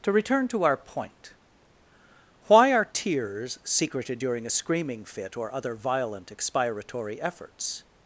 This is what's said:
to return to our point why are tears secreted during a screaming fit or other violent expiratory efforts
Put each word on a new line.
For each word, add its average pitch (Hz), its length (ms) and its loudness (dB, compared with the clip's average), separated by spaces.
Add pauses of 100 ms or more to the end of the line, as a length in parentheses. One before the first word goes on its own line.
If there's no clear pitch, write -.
to 202 80 2
return 247 360 2
to 214 160 0
our 143 140 4
point - 580 -12 (1120)
why 240 260 10
are 226 120 4
tears 120 760 -4
secreted 131 560 -2
during 120 280 -2
a 110 60 -4
screaming 135 560 -2
fit 95 300 -10
or 110 160 -6
other 127 240 -6
violent 110 560 -4
expiratory 113 880 -4
efforts - 640 -8 (220)